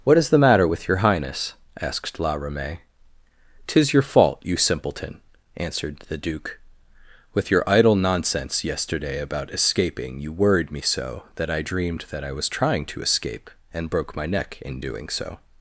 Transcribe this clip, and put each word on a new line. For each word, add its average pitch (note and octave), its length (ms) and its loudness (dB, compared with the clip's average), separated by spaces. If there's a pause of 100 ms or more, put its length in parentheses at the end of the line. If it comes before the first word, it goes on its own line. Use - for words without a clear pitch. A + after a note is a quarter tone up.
"What D3 140 6
is D#3+ 120 2
the D3+ 100 6
matter A2+ 280 6
with E2+ 220 -2
your F#2+ 160 0
highness?" E2 520 0 (260)
asked - 360 -6
La D#2 160 -2
Ramee. C#2+ 460 -6 (880)
"'Tis D3+ 240 4
your C#3 100 6
fault, F2 400 4
you F2 140 -2
simpleton," - 640 -4 (380)
answered D#2 500 -8
the D#2+ 80 -6
duke. D#2 420 -8 (760)
"With G2 180 0
your F2+ 160 2
idle A2 280 6
nonsense F2+ 680 -2
yesterday C#2+ 560 -4
about C#2+ 300 -6
escaping, C2+ 720 -2
you D2+ 100 -6
worried F2 400 4
me C#2+ 80 -8
so B1+ 440 -6 (120)
that E2 140 -4
I D#2+ 120 -2
dreamed F2 500 -4
that C#2+ 120 -8
I C#2 80 -8
was C#2+ 160 -6
trying B2 380 -2
to - 160 -10
escape - 480 -4 (240)
and E2 160 -6
broke D#2+ 260 -4
my D#2 100 -6
neck - 380 -4
in C2 160 -8
doing B1 300 -10
so." - 300 -8 (220)